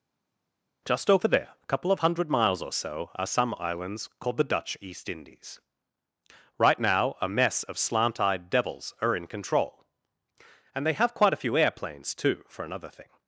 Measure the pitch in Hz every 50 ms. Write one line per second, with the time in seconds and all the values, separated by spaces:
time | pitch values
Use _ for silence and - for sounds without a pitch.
0 | _ _ _ _ _ _ _ _ _ _ _ _ _ _ _ _ _ - 123 -
1 | - - 196 185 - 196 147 90 - - - _ _ - 143 - - 180 196 185
2 | - 170 170 165 175 151 147 123 113 101 92 85 78 69 - - - 80 76 78
3 | 85 - - - 95 - - - 123 120 107 - 87 85 85 85 90 92 104 110
4 | - - _ _ - 123 117 120 147 131 104 85 - - - - 101 95 90 -
5 | - - 87 80 71 - - _ - - - - _ _ _ _ _ _ _ _
6 | _ _ _ _ _ _ - - _ _ _ _ 113 131 156 - 117 104 95 95
7 | 110 135 - - 98 92 101 120 127 117 - - - - 90 - - - 120 110
8 | 113 120 113 - 104 98 95 92 87 87 127 127 120 92 69 67 - - - _
9 | 113 117 110 87 85 - - 104 98 - 156 143 92 65 _ _ _ _ _ _
10 | _ _ _ _ _ _ _ _ - - - _ _ _ _ 135 143 156 151 -
11 | 220 240 - - 208 196 - - - 120 117 156 156 120 - - - 82 76 69
12 | 69 - - - - 143 95 85 - _ - - 85 78 90 95 80 78 - -
13 | 73 _ _ _ _